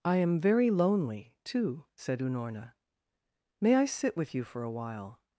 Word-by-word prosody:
"I 175 +1 +2
am 175 -2 +3
very 225 +6 +5
lonely, 175 - +1
too," 205 - -3
said 130 -1 -4
Unorna. 120 -3 -6 0.9
"May 230 +5 +6
I 270 - +6
sit 265 -4 -2
with 160 -5 -4
you 125 -2 -3
for 120 +2 -9
a 115 - -6
while?" 115 -2 -9
145 Hz, 165 wpm, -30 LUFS, -, 0.9 s, May